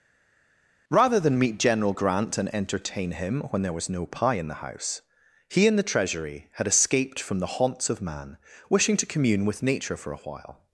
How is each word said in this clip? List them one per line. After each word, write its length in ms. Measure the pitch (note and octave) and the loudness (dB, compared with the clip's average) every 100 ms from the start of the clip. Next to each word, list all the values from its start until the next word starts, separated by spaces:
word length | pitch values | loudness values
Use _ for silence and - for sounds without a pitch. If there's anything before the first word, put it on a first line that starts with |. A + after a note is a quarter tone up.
| _ _ _ _ _ _ _ _ _ | _ _ _ _ _ _ _ _ _
Rather 300 | E3+ B3+ A#3 | 4 6 4
than 200 | D#3 B2+ | 4 4
meet 200 | B2+ G#2+ | 2 4
General 340 | B2 A2 G#2 | 2 4 2
Grant 460 | F#2+ G2 F#2+ A2 - | 2 2 2 0 -2
and 160 | G2 | -2
entertain 600 | G#2 F#2+ G2 - - F2+ | -2 -2 -4 -4 -6 -6
him 280 | D#2+ F#2 C3+ - | -4 -4 -4 -2
when 140 | G2+ | -2
there 100 | F#2+ | -2
was 160 | E2 - | -4 -6
no 160 | F2+ | -6
pie 300 | E2 - A#2+ | -6 0 0
in 140 | G#2+ D#2 | 0 -6
the 140 | D2 | -10
house, 380 | C2 G#1 - - _ _ _ _ _ | -12 -10 -10 -10 _ _ _ _ _
he 180 | F3 G#3+ | 4 4
and 120 | G#3+ | 4
the 100 | G3 | 0
Treasury 600 | A#2 F#2+ E2+ D#2 D2 - - | 0 0 -2 -6 -10 -16 -4
had 100 | G2+ | 0
escaped 520 | - - C3 C3 - | 2 4 2 0 -6
from 200 | - F#2+ | -4 -2
the 200 | F2+ - | -2 0
haunts 300 | B2+ B2+ - | -2 0 -4
of 140 | A#2+ | -4
man, 340 | F2+ D2 C#2 C#2+ _ - - | -4 -8 -12 -18 _ -20 0
wishing 280 | G3 - G#3 | 2 2 0
to 80 | - | 0
commune 400 | D#3+ B2+ G2+ G#2 | 2 4 4 2
with 160 | - | 0
nature 340 | C3 C3+ - E2+ | -2 -2 -4 -8
for 160 | D#2 | -8
a 60 | C#2 | -10
while. 420 | - C#2 - - _ | -12 -14 -16 -20 _